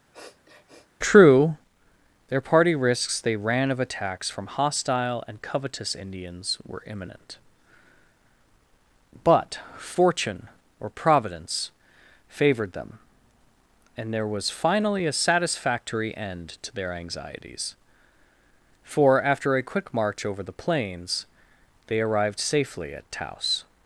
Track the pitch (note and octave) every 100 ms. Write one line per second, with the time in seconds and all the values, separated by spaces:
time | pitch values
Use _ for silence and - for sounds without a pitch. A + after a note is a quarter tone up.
0 | _ - - _ _ - _ - _ _
1 | - G#3 E3 C3 D#3 D#3 _ _ _ _
2 | _ _ _ C3+ - D#3+ E3+ D#3 B2+ B2
3 | - - A#2+ A2 G#2+ B2 C3+ B2+ B2+ -
4 | G2 F#2 - - G2 - C#3+ - - B2
5 | B2 A#2+ - G#2+ - C#3+ C3+ - G#2+ -
6 | F#2+ F#2+ F2+ F2 F#2+ - - F#2+ - G#2+
7 | F2+ - - - _ _ _ - _ _
8 | _ _ _ _ _ _ _ _ _ _
9 | _ A#2+ E3 D3+ - - - - - -
10 | F3+ - - F2+ - - _ _ G#2+ -
11 | E3 D3 G#2+ E2 F2 - - _ _ _
12 | - - _ - C#3+ A#2 G2+ E2+ A1 A2
13 | _ _ _ _ _ _ _ _ _ -
14 | A2+ A2+ G#2+ G#2 - - D#3+ G#3 G#3 G3
15 | E3 - - E3+ E3+ - C3+ A#2+ - A2+
16 | A2 - G#2 F2+ E2 - - G2+ F#2 F2
17 | F2 D#2 D2 - - - - - _ _
18 | _ _ _ _ _ _ _ _ - -
19 | C#3 C3 C3+ C#3 C#3 C3 B2+ G3+ - A#2
20 | G#2 G2+ G#2 G2+ F2+ - - D#3+ G2+ F2+
21 | F2+ - - _ _ _ _ _ - A2
22 | A2 G#2+ G#2 G#2 - D3 C3+ - D2+ C#2+
23 | - - C2+ - - - - _